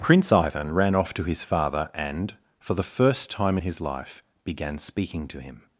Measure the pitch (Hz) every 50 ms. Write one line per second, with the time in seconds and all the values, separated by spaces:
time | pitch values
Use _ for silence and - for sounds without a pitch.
0 | - - 160 185 185 - 113 90 80 78 - 76 76 76 80 90 98 98 95 95
1 | 90 - - - 80 87 82 - - - 92 82 76 71 71 76 78 - - 80
2 | 76 71 73 80 95 104 - _ _ _ _ _ _ - 98 87 92 - - -
3 | 127 135 131 - - - - - 101 98 95 95 85 90 82 - 80 73 67 65
4 | 67 - - - _ _ _ _ _ 95 80 71 78 73 76 73 - - _ 101
5 | 95 - - 82 73 71 - 71 65 65 60 58 _ _ _